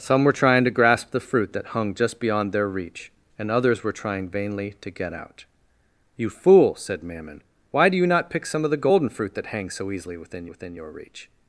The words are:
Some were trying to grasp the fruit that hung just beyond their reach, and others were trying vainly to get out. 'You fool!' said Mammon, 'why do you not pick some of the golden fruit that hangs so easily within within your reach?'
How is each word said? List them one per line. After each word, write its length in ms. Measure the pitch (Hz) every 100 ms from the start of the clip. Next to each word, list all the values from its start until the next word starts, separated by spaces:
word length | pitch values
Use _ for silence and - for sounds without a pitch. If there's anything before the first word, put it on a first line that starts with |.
Some 220 | - 135
were 100 | 143
trying 300 | 139 135 127
to 80 | 123
grasp 400 | - 117 117 -
the 80 | 123
fruit 340 | - 127 95
that 240 | 101 - 117
hung 160 | 107
just 260 | 90 117 -
beyond 340 | 117 104 104
their 140 | 104 104
reach, 440 | 95 85 - - _ _ -
and 140 | 107
others 320 | 117 123 113
were 80 | 107
trying 380 | - 107 98 92
vainly 440 | 101 101 101 101 101
to 80 | 101
get 240 | - 90
out. 320 | 82 - - - _ _ _ _ _ _ -
'You 100 | 113
fool!' 480 | - 180 190 120
said 280 | - - 95
Mammon, 400 | 85 82 78 76 _ _ _
'why 180 | 139 180
do 100 | 185
you 100 | 180
not 240 | 175 -
pick 160 | 165 -
some 180 | 160
of 60 | 156
the 100 | 147
golden 280 | 139 190 127
fruit 260 | - 101
that 180 | - -
hangs 220 | 110 92
so 160 | - 98
easily 260 | 98 87 85
within 300 | 80 90 85
within 300 | 82 90 87
your 160 | 78
reach?' 400 | - - - - _